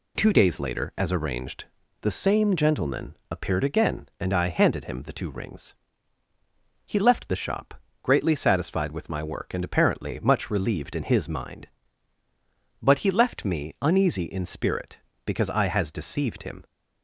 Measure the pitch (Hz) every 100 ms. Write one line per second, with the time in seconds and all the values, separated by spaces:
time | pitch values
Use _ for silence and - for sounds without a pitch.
0 | _ - 214 139 95 - 69 58 71 -
1 | 87 87 73 62 64 - - _ _ _
2 | - - 196 214 214 185 151 139 78 57
3 | 55 - _ - - 92 139 220 214 62
4 | - _ 92 92 87 - 196 76 - 64
5 | 73 - 82 65 50 - - _ _ _
6 | _ _ _ _ _ _ _ _ _ 202
7 | 220 247 - 90 - - - - _ _
8 | - 143 156 151 - 92 87 - 76 78
9 | - 78 78 76 - 90 90 - 151 -
10 | 73 - 120 131 - 104 101 92 69 82
11 | - 120 80 73 82 82 - _ _ _
12 | _ _ _ _ _ _ _ _ 117 139
13 | 202 185 247 - 101 80 76 - 147 190
14 | 190 95 85 95 87 - 98 71 - -
15 | _ _ - 101 104 - 98 101 82 -
16 | - - 135 - - - - _ _ _